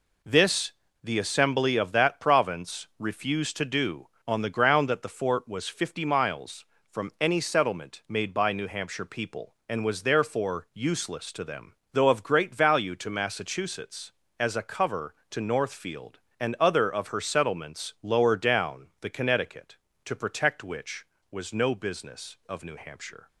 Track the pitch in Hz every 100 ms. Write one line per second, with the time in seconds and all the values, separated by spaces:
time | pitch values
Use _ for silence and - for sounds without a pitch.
0 | _ _ 107 143 185 - - _ _ _
1 | 110 113 98 - 139 131 131 120 95 113
2 | 135 - 151 139 95 87 87 - - _
3 | 107 - 131 156 151 - 143 135 123 73
4 | - _ - 110 107 107 123 147 139 120
5 | - - 131 123 - 98 - - 165 -
6 | 151 139 123 76 65 - - _ _ -
7 | 98 _ 160 175 - 165 135 90 71 -
8 | _ 110 104 92 104 98 98 101 92 -
9 | 90 - 104 69 - _ - 113 110 95
10 | 123 151 147 120 98 87 - 107 139 170
11 | - 80 - - 82 71 55 _ _ 135
12 | 135 117 - 151 185 127 151 151 95 90
13 | 107 104 101 - 95 - 185 - - -
14 | - _ _ _ 117 110 - - 185 95
15 | 76 _ _ - 107 123 139 - - 71
16 | 60 _ _ _ 117 117 170 156 104 104
17 | 98 107 - 151 139 90 76 78 - _
18 | 104 113 120 107 120 120 82 65 69 _
19 | 101 - 127 123 82 107 - - _ _
20 | - - - - 151 - 98 80 - -
21 | - _ _ 98 90 110 127 110 104 87
22 | 76 62 - - - 92 85 76 - 71
23 | - - - _